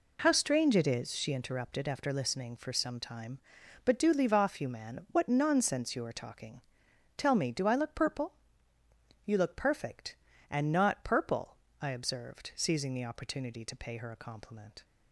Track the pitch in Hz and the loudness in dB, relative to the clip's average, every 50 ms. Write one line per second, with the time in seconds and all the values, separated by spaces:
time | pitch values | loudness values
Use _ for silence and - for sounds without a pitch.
0 | _ _ _ - - 330 320 - - - 285 311 320 294 220 190 151 147 123 120 | _ _ _ 4 4 4 6 6 4 4 4 4 6 6 6 6 6 4 2 0
1 | 143 - - - - - 143 127 123 - 131 127 123 - - 143 139 147 135 - | -2 -4 -6 -4 -4 -2 -2 -4 -4 -4 -4 -4 -4 -4 -6 -6 -4 -4 -6 -4
2 | - 147 135 139 131 - - 135 123 117 120 - - 131 127 - - 123 120 120 | -4 -2 -2 0 -2 -2 -4 -4 -6 -10 -12 -10 -10 -4 -2 -2 -2 -2 -6 -8
3 | - - 117 117 113 117 135 - _ - - - - - - - _ 247 254 - | -8 -10 -10 -10 -8 -10 -10 -12 _ -20 -20 -20 -20 -20 -20 0 _ 2 4 6
4 | 311 320 320 277 269 233 214 208 202 190 - - 147 127 123 110 110 113 120 143 | 4 4 4 4 4 4 4 4 4 2 0 -4 -6 -6 -6 -8 -10 -10 -10 -12
5 | 170 - - 339 330 - 240 254 294 311 294 262 233 - 139 127 120 - - 127 | -12 0 0 0 2 4 2 4 4 4 4 4 2 2 0 -2 -4 -4 -6 -6
6 | 117 117 113 - - 117 107 - - 110 113 123 _ _ _ _ _ _ _ _ | -6 -6 -8 -10 -12 -12 -12 -14 -16 -16 -16 -20 _ _ _ _ _ _ _ _
7 | _ _ _ - - 285 262 202 139 123 117 - 190 208 233 269 302 302 _ - | _ _ _ 0 2 4 4 4 2 0 -2 0 2 2 2 2 0 -2 _ 0
8 | 320 302 - - 294 381 _ _ _ _ _ _ _ _ _ _ _ _ _ _ | 0 0 2 -2 -4 -4 _ _ _ _ _ _ _ _ _ _ _ _ _ _
9 | _ _ _ _ _ - 208 190 175 165 - - - 277 302 - - 117 - - | _ _ _ _ _ 0 2 4 2 2 0 0 2 2 2 2 -4 -10 -10 -10
10 | _ - - _ _ _ _ - - _ - 147 147 151 156 180 202 208 - - | _ -14 -14 _ _ _ _ -20 -12 _ -2 0 2 4 4 4 4 4 2 0
11 | _ - 226 285 339 - - 113 - - - _ _ _ _ _ 147 143 131 120 | _ 2 2 2 2 0 -2 -2 -2 -8 -16 _ _ _ _ _ -6 -6 -6 -4
12 | 127 - 131 123 120 123 - - - - - - - - 165 151 139 135 127 127 | -4 -6 -6 -6 -8 -12 -14 -14 -16 -14 -8 -4 0 0 0 0 0 -2 -4 -4
13 | 123 117 - - 127 - - 139 131 120 113 113 113 - 127 - - 117 117 113 | -4 -6 -8 -10 -10 -8 -6 -6 -6 -6 -8 -10 -10 -10 -12 -10 -10 -10 -8 -8
14 | 120 117 113 _ - 120 113 110 - - 117 110 107 104 _ - - _ _ _ | -8 -10 -12 _ -12 -14 -12 -14 -16 -16 -18 -18 -18 -18 _ -20 -20 _ _ _
15 | _ _ | _ _